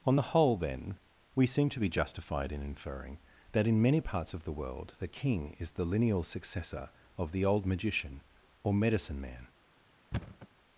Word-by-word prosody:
On 130 -3 +5
the 140 -2 +3
whole, 150 -7 +7
then, 80 - -5 0.4
we 130 - +7
seem 145 +4 +3
to 140 - -5
be 100 -4 +2
justified 70 -3 -2
in 70 - -6
inferring 70 0 -9 0.3
that 110 0 +4
in 110 -1 +5
many 135 +7 +6
parts 95 - -3
of 85 - -9
the 80 - -6
world 65 -4 -8
the - - -5
king 95 - -2
is 85 -1 -5
the 90 - -3
lineal 105 +1 +3
successor 85 - -3 0.3
of 85 -4 -3
the 95 +2 -1
old 100 0 +3
magician 90 -7 -1 0.4
or 100 - +2
medicine 100 -8 +2
man. 60 -2 -12
95 Hz, 175 wpm, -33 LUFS, 75-115 Hz, 0.4 s, whole